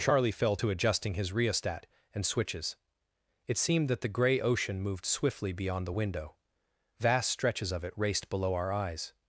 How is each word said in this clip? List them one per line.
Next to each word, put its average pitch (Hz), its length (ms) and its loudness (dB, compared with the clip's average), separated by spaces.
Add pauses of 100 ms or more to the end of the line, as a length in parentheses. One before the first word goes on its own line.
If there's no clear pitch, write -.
Charlie 131 300 4
fell 107 240 2
to 107 140 0
adjusting 101 460 0
his 92 180 -4
rheostat 101 520 -2 (300)
and 101 100 -2
switches. - 520 -4 (720)
It 117 100 -2
seemed 165 320 2
that 123 120 0
the 120 60 -2
gray 123 320 2
ocean 113 420 0
moved 98 240 -4
swiftly - 460 -2
beyond 92 340 -2
the 90 60 -4
window. 90 460 -4 (640)
Vast 120 320 4
stretches 107 400 0
of 85 120 -2
it 87 120 -6
raced 104 340 -2
below 95 240 0
our 90 200 -2
eyes. 92 400 -4 (160)